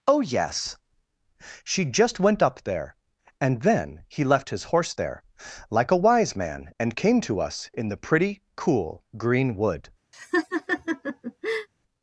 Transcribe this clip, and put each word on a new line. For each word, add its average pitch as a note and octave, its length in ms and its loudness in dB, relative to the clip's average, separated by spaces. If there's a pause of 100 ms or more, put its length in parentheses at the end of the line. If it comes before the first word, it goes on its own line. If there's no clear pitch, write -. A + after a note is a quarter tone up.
"Oh, D4 140 6
yes! A2 560 -4 (840)
she - 220 -2
just F#3+ 340 2
went G3+ 220 4
up C#3+ 220 2
there; E2+ 320 -6 (440)
and C3 220 2
then A#2 480 0
he - 140 -4
left C3+ 260 2
his G#2 160 -6
horse E3 300 0
there, C#2 280 -6 (460)
like A2+ 220 2
a F#3 40 6
wise G#3+ 400 4
man, D2+ 440 -6
and A#2 160 -2
came A3+ 260 2
to G2+ 180 -2
us - 360 -6
in A2+ 140 -4
the G2+ 80 -6
pretty, F#3+ 440 0 (140)
cool, F2 480 -2 (120)
green A#2+ 400 0
wood. F#2 340 -2 (2250)